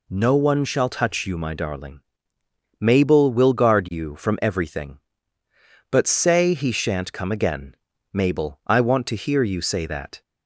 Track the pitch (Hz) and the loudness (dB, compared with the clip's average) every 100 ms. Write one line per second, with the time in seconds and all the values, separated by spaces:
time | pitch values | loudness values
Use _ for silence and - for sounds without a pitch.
0 | _ 95 113 143 143 143 139 139 127 - | _ 0 2 4 2 2 0 -2 -2 -2
1 | 117 - - 85 80 78 78 71 69 71 | -4 -4 -4 -4 -4 -4 -6 -8 -12 -18
2 | _ _ _ _ _ _ _ _ 110 131 | _ _ _ _ _ _ _ _ 4 4
3 | 143 151 143 117 131 123 120 104 87 82 | 6 6 6 4 2 4 4 4 0 -8
4 | 80 76 - 107 110 92 80 - 71 69 | -8 -4 -2 0 -2 -2 -4 -6 -10 -16
5 | _ _ _ _ _ _ _ _ _ 131 | _ _ _ _ _ _ _ _ _ 0
6 | - - 175 170 175 160 135 113 - 92 | 0 0 2 2 2 0 -2 -2 -2 -2
7 | 90 - 92 107 101 71 69 _ _ _ | -4 -6 -6 -2 -2 -2 -10 _ _ _
8 | _ 98 92 82 78 - - 113 120 131 | _ -2 -2 -2 -6 -8 0 2 2 0
9 | 123 110 - 143 113 90 - 95 78 73 | -2 -8 -2 -2 0 -2 -4 -6 -6 -8
10 | 69 - _ _ | -10 -18 _ _